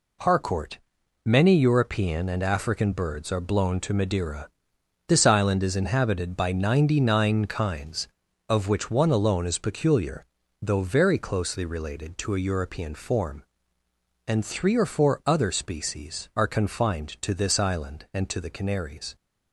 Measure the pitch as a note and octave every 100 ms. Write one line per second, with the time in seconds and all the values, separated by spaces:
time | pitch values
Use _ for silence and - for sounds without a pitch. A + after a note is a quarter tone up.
0 | _ _ - F3 - E2+ D2 - _ _
1 | _ _ A2+ B2 F3+ F3+ B2+ A#2+ A#2 -
2 | F#2 D#2+ F#2 F2+ F#2+ G2 - G#2+ G#2+ F#2+
3 | F2+ F2 - F#2 F2+ G2+ F#2+ F#2 - G2+
4 | F#2+ G2+ E2 C#2+ - _ _ _ _ _
5 | - E3+ B2+ G#2+ G2+ F#2+ F#2+ F#2+ F#2+ A#2+
6 | A#2+ F2+ F2 F#2 F#2 F#2 G2+ C3 D3 D3+
7 | B2 A2 G#2+ G#2+ G#2 - G#2+ D#2+ D2+ D#2+
8 | - _ _ _ - A2 G2 G2+ - A#2
9 | E3 A#2 G#2+ F2+ F2 E2+ A2 - D#3+ C#3
10 | C#2+ C2 _ _ _ _ G#2 G2+ F2+ C3
11 | F#3+ D3+ - F#2+ F2 - E2+ E2 D#2 C#2+
12 | - F2 - G2 F#2+ F#2+ F2+ - D#2+ D2+
13 | - B2 E2 C#2+ _ _ _ _ _ _
14 | _ _ - A2 G#2 - F#3 A#3+ F#3 -
15 | D3 B2+ - D#3+ G2+ - - D#2+ - D#2+
16 | D2+ - - - G#2+ - G2+ - A#2 E2+
17 | D#2 - - F#2 G2 - G2 F2 C#2+ D#2
18 | - G2 F#2+ G2+ E2 - G2 G2 D#2 D2
19 | - - _ _ _